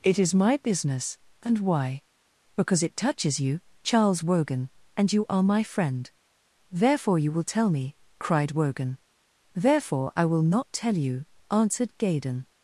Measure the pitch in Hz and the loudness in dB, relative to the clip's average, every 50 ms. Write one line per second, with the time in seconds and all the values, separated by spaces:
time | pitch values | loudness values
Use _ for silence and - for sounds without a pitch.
0 | - 196 185 202 190 160 180 190 190 220 269 285 - 240 190 - - 143 135 127 | 2 2 2 2 2 2 2 2 4 4 2 0 0 -2 -2 -2 -2 -2 -4 -4
1 | - - - _ - - - _ - 240 233 214 196 190 170 147 131 131 135 139 | -6 -8 -12 _ -20 -20 -20 _ -2 -2 -2 0 2 0 0 0 0 -4 -6 -10
2 | _ _ _ _ _ _ _ _ _ _ _ - 180 - 190 160 170 156 _ - | _ _ _ _ _ _ _ _ _ _ _ -2 0 2 2 0 0 -2 _ -2
3 | 202 269 302 - - 156 135 - 139 135 139 170 _ - - _ _ - - 226 | -2 -2 -2 0 -2 -2 -2 0 -2 -2 -2 -4 _ -16 -20 _ _ 0 2 4
4 | 214 202 185 165 160 165 185 170 151 - 135 127 127 135 _ - - _ _ - | 4 4 2 0 0 0 0 0 0 0 -2 -6 -6 -8 _ -20 -20 _ _ 0
5 | 202 185 208 208 214 - 196 190 185 196 202 214 214 - - - 180 139 131 127 | 0 2 2 0 0 0 0 0 2 2 2 0 -2 -2 -2 -2 -2 0 -2 -4
6 | 127 - _ _ _ _ _ _ _ _ _ _ _ _ 185 170 214 262 294 285 | -8 -10 _ _ _ _ _ _ _ _ _ _ _ _ -2 2 2 2 2 2
7 | - 214 180 165 147 151 151 170 160 - - 220 226 208 160 139 131 135 - _ | 0 0 2 2 2 0 -2 -2 -4 -2 -2 0 2 2 0 0 -2 -6 -10 _
8 | - _ _ _ - - 175 151 147 143 143 156 156 143 127 - 131 127 131 - | -20 _ _ _ -2 0 0 0 0 0 0 0 -2 -2 -2 -4 -6 -6 -6 -10
9 | _ _ _ _ _ _ _ _ _ _ _ 180 175 262 294 302 - - 156 135 | _ _ _ _ _ _ _ _ _ _ _ 0 2 2 2 2 0 -2 -2 -2
10 | 135 - - 170 170 160 165 160 160 160 185 233 269 _ - - - 233 214 170 | -2 -2 0 0 0 2 2 2 2 2 2 0 -2 _ -10 -6 -4 -2 -2 0
11 | 139 131 127 127 147 _ - - _ _ 202 214 220 202 - - 247 220 _ _ | -2 -2 -4 -6 -8 _ -18 -20 _ _ 0 0 2 0 0 -2 -4 -6 _ _
12 | 226 190 165 143 - 131 127 127 127 _ _ _ | -2 0 0 -2 -2 -4 -6 -6 -8 _ _ _